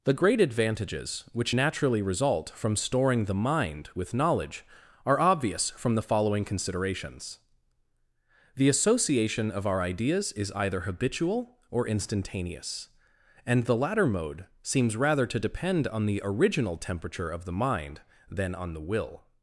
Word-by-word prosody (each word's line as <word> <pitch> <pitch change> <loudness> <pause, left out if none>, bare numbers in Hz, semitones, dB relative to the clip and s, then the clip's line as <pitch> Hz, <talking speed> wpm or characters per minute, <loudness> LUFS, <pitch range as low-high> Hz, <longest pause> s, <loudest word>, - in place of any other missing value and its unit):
The 135 - +4
great 200 - +5
advantages 110 -3 -1
which 120 +1 -1
naturally 130 -3 +2
result 95 +8 0
from 110 -2 -2
storing 125 +2 +2
the 100 - -3
mind 105 - -1
with - - -6
knowledge, - - 0 0.4
are 135 +2 +4
obvious 155 - +3
from 115 -3 -1
the 110 - +1
following 105 -2 +1
considerations. 95 -1 -5 1.1
The 135 +1 +5
association 135 - +3
of 100 0 -5
our 95 -1 +1
ideas 130 - 0
is 100 -1 -5
either 100 -2 -1
habitual 170 - -2
or 120 +1 0
instantaneous; 100 -4 -4 0.5
and 120 0 +3
the 125 - +3
latter 210 - +2
mode 85 - -4 0.2
seems 120 -5 +2
rather 140 0 +3
to 115 - -2
depend 170 -1 -1
on 110 -1 -2
the 100 -1 0
original 105 - +1
temperature 85 +1 -6
of 85 +2 -8
the 90 0 -6
mind 75 - -2 0.3
than 95 -2 -3
on 90 -3 -8
the 80 0 -11
will. - - -4
110 Hz, 145 wpm, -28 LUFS, 95-135 Hz, 1.1 s, great